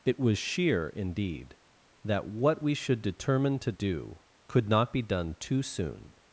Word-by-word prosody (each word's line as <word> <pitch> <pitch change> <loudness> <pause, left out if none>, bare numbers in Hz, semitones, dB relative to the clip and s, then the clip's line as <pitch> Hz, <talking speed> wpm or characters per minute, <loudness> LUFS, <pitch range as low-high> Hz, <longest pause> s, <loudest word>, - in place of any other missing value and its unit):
It 130 +2 +2
was 115 -6 +3
sheer, 150 - +1
indeed, 95 -4 -5 0.5
that 105 -2 -1
what 145 +9 +2
we 145 -1 +2
should 130 -4 0
determine 135 +8 +1
to - - -3
do 95 -4 -4 0.3
could 120 -5 +3
not 110 +2 +4
be 130 - 0
done 90 -7 -2
too 135 0 0
soon. - - -6
110 Hz, 160 wpm, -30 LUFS, 95-135 Hz, 0.5 s, not